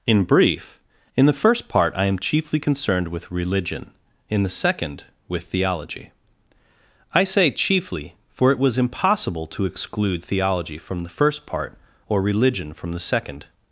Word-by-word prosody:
In 105 -4 +5
brief, 90 - +3 0.4
in 135 +2 +6
the 145 -1 +2
first 230 +2 +3
part - - +2
I 95 +1 +1
am 95 -1 +1
chiefly 155 +10 0
concerned 130 - 0
with 85 0 -8
religion, 90 +1 -3 0.4
in 105 -1 +1
the 95 - 0
second 80 -4 -1 0.2
with 90 -1 -4
theology: 95 -4 -3 1.0
I 185 - +6
say 190 -5 +4
chiefly, 95 - -1 0.2
for 130 +1 +4
it 140 - +2
was 130 -2 +2
impossible 125 - +1
to 95 - -3
exclude 95 -1 -2
theology 95 -5 -1
from 90 +1 -7
the 85 - -12
first 150 0 +1
part, - - -6 0.3
or 105 -2 +1
religion 105 -5 +1
from 85 +1 -9
the 85 - -5
second. 70 -4 -2
95 Hz, 160 wpm, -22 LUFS, 85-135 Hz, 1.0 s, in